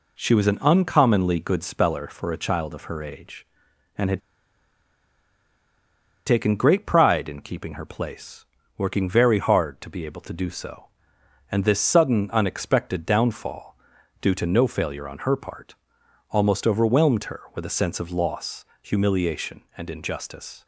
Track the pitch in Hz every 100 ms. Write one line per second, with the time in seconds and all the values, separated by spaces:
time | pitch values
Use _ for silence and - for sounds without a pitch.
0 | _ - - 113 101 101 139 185 175 160
1 | 127 104 90 87 85 90 - - 90 76
2 | 71 - 85 82 - 87 78 76 - 80
3 | 76 76 78 - _ _ _ _ _ -
4 | 98 95 _ _ _ _ _ _ _ _
5 | _ _ _ _ _ _ _ _ _ _
6 | _ _ - 117 117 107 131 196 - 170
7 | 131 82 71 71 - 85 92 80 78 -
8 | 82 - - - _ _ _ - 95 104
9 | 92 107 123 104 - 101 78 67 - 85
10 | 78 82 - 85 92 - - 71 - _
11 | _ _ _ _ _ 101 101 101 - 170
12 | 147 110 101 113 101 - - 123 - 90
13 | 82 104 120 - - 80 - _ _ _
14 | _ _ 98 92 85 101 127 - 80 71
15 | 71 71 - 135 - - - - _ _
16 | _ _ _ 107 101 95 117 104 113 127
17 | 160 113 - - - - 87 - 92 85
18 | 92 87 85 78 - - _ _ - 101
19 | 101 95 87 76 - - _ - 85 80
20 | 78 82 - - - -